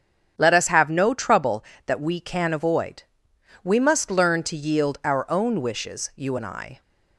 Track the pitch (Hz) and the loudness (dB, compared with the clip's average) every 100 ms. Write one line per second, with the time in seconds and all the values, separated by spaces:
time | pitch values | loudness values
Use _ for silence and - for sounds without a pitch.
0 | _ _ _ - 156 175 175 175 147 165 | _ _ _ 2 4 4 4 2 4 2
1 | 208 262 - 208 127 107 - - - 135 | 0 0 2 2 2 -4 -8 -14 -6 -4
2 | 151 175 - 180 170 156 165 160 98 - | -2 -6 -6 -4 -2 0 0 0 -2 -12
3 | _ _ _ _ _ - 175 220 269 311 | _ _ _ _ _ -12 0 2 2 0
4 | - 185 175 165 160 156 147 151 143 139 | 0 2 2 2 -2 -6 -2 0 0 -2
5 | 147 135 - 170 233 208 123 107 95 92 | -2 -2 0 -2 0 -2 -2 -6 -10 -10
6 | - - 135 127 107 - 53 - _ _ | -12 -8 -6 -6 -6 -12 -14 -18 _ _
7 | _ | _